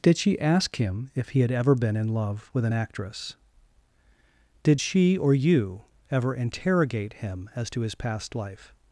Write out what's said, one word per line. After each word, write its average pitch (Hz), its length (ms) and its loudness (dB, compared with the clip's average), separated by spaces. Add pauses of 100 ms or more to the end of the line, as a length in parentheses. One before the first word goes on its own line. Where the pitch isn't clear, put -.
Did 170 160 6
she - 220 0
ask 165 380 0
him 110 380 -2
if 127 140 -4
he 135 120 2
had 120 100 2
ever 127 240 4
been 117 200 0
in 110 180 -2
love 104 400 -4
with 123 120 0
an 113 80 0
actress? 110 640 -6 (1300)
Did 151 180 4
she 185 380 2
or 139 160 2
you 127 480 2 (300)
ever 131 220 0
interrogate 120 800 -2
him 95 420 -10
as 120 160 -6
to 120 100 -4
his 113 140 -4
past 110 400 -8
life? 101 380 -10 (180)